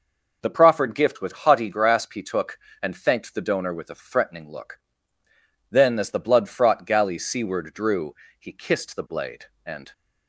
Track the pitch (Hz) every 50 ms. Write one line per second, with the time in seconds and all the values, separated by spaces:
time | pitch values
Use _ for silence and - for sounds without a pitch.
0 | _ _ _ _ _ _ _ _ - 110 - - 165 165 160 - 139 117 104 -
1 | 147 135 - - 98 90 - - - 156 139 120 117 101 90 104 107 113 117 110
2 | - _ - 104 90 - - 107 92 - - _ _ - - _ - 95 90 -
3 | - 147 131 117 - - _ 110 87 104 101 95 92 90 85 82 78 - - -
4 | - - - 127 117 - 87 82 78 73 78 64 - - - _ _ _ _ _
5 | _ _ _ _ _ _ _ _ _ _ _ _ _ _ 101 127 139 127 117 110
6 | 98 - - 98 - 107 123 120 104 - - - 127 113 101 - 90 - 107 107
7 | 104 98 87 80 - - - 127 113 92 92 90 78 78 _ - 107 110 104 90
8 | 78 73 _ _ - _ _ _ _ 98 - - - - 175 - - - - -
9 | 82 _ 82 78 69 64 60 _ - _ _ _ _ 85 78 71 67 - _ _
10 | _ _ _ _ _